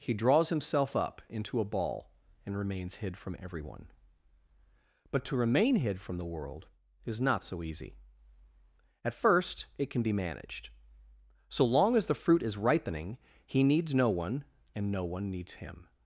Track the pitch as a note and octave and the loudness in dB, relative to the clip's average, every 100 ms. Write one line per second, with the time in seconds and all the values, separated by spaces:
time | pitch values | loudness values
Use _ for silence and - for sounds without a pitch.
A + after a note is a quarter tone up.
0 | - G#2+ A#2 D3 D#3+ D#3 - D3 C#3 - | -2 0 4 4 4 -2 0 0 2 0
1 | F2 - - A2 G#2 A#2+ G#2 G#2 E2 G#1+ | -2 -6 -10 -8 -4 -2 -2 -2 -2 -6
2 | - _ _ _ - G2+ G2 F#2+ F2+ - | -12 _ _ _ -6 -4 -2 -4 -6 -6
3 | G2+ F2 - F2+ F2+ E2 C#2+ G1+ G1+ - | -8 -6 -10 -10 -8 -8 -10 -12 -16 -20
4 | _ _ _ _ _ _ _ _ _ _ | _ _ _ _ _ _ _ _ _ _
5 | _ C#3 - B2+ A#2 C3+ B3 A#3+ A#2+ F#2 | _ -4 -2 0 2 4 4 2 0 -2
6 | - F2 E2+ E2 C#2+ D2 - _ _ _ | -4 -6 -4 -6 -8 -10 -14 _ _ _
7 | - A2 C3+ G#2 - F2 E2 D#2 G#1+ - | -8 -2 0 0 -2 -6 -6 -8 -12 -16
8 | - _ - - - _ _ _ _ _ | -20 _ -20 -20 -20 _ _ _ _ _
9 | A#2+ - A#3 F3+ F3 - - - C#3 B2+ | -6 2 4 4 2 -10 -14 -6 -4 0
10 | A2 G#2 F2+ C2 - - - - - - | 0 0 0 -4 -10 -14 -14 -20 -20 -20
11 | - - _ _ _ - B2 C3 G3+ B3 | -20 -20 _ _ _ 2 4 6 6 4
12 | - D3 - E3+ A2+ G2+ A2+ D#3+ - D#2 | 0 -2 4 4 4 0 2 2 0 -6
13 | E2+ B2 _ _ _ C3 C3+ D3+ E3 C3+ | -6 -12 _ _ _ 4 6 4 2 2
14 | A#2+ F2+ E2+ C3+ - _ _ G#2+ G2+ G2 | 4 2 -2 -4 -8 _ _ -6 -2 -2
15 | F2+ F2+ G2+ F#2 F2 - D#2+ - - _ | -2 -4 -4 -6 -8 -12 -12 -14 -20 _